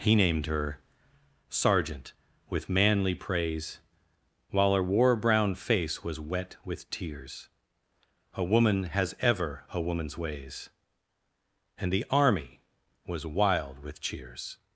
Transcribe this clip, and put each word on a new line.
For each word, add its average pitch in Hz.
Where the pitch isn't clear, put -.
He 107
named 82
her 76
sergeant 78
with 90
manly 98
praise, 85
While 98
her 98
war 113
brown 110
face 90
was 80
wet 90
with 87
tears 71
A 95
woman 101
has 90
ever 90
a 90
woman's 82
ways, 73
And 92
the 98
army 117
was 80
wild 80
with 73
cheers. -